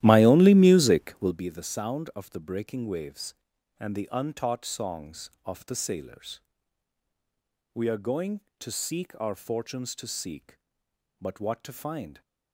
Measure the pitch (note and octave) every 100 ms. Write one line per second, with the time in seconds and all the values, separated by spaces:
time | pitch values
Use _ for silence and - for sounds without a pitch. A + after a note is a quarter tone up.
0 | A2 A2 A2 D3+ F#3+ G3 F#3 F#3 C3 E2+
1 | - - F#2+ E2 F2+ E2 - - G#2+ C#3
2 | D#3+ G2+ - F#2 D#2+ F#2+ G#2+ C3 A#2 F2
3 | D2 - - _ _ _ _ _ A2 G2+
4 | G2 B2 C#3+ D3 A#2+ A#2+ - - G2+ E2
5 | D2+ E2 - _ - F#2 - B2+ - F2
6 | C2+ - - - _ _ _ _ _ _
7 | _ _ _ _ _ _ _ A#2 A#2 A2
8 | G#2+ C#3+ F#3+ G#3 _ _ - - - E3+
9 | F3+ - A2 G2 - A#2 - C3 B2 -
10 | A#2 - F#2+ D2 _ _ _ _ _ _
11 | _ _ F#2+ - G#2 A#2 - - D3 D#3+
12 | E2 C2 _ _ _